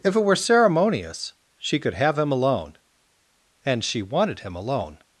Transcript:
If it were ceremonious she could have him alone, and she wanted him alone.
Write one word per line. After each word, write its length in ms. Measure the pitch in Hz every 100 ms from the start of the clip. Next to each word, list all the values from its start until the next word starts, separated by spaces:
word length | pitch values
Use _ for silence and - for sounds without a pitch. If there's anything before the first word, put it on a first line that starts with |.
If 120 | 196
it 80 | 214
were 120 | 202
ceremonious 960 | 180 - 233 226 160 208 143 82 - - _ _ _
she 220 | - 147
could 140 | 135
have 240 | 95 143 147
him 140 | 147
alone, 460 | 131 131 123 76 - _ _ _ _ _ _ _ _
and 200 | 143 120
she 180 | - 120
wanted 380 | 98 147 208 113
him 160 | 98
alone. 420 | 87 107 135 82 76 _ _